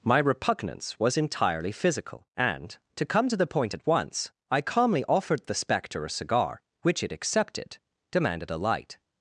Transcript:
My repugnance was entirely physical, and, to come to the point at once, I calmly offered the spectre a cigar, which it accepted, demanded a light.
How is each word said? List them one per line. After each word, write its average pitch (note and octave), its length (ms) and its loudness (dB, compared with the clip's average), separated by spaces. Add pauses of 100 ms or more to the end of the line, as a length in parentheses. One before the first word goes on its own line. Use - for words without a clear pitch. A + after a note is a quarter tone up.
My A#2+ 140 6
repugnance C#3 800 0
was A#2+ 160 4
entirely F#2+ 560 0
physical, - 540 -2 (100)
and, E2+ 400 -2 (200)
to D3+ 100 -2
come A#3 240 2
to A3+ 80 0
the F3+ 80 4
point B2 300 0
at E2+ 140 -10
once, D3+ 440 0 (200)
I C#3 100 4
calmly A3 480 2
offered E3 380 2
the G#2 80 -4
spectre F#2 500 -2
a D#2 60 -6
cigar, F#2 500 -2 (220)
which E3+ 200 2
it E2 100 -6
accepted, - 680 -4 (320)
demanded E2+ 400 -2
a D#2+ 80 -4
light. G2 400 -2 (220)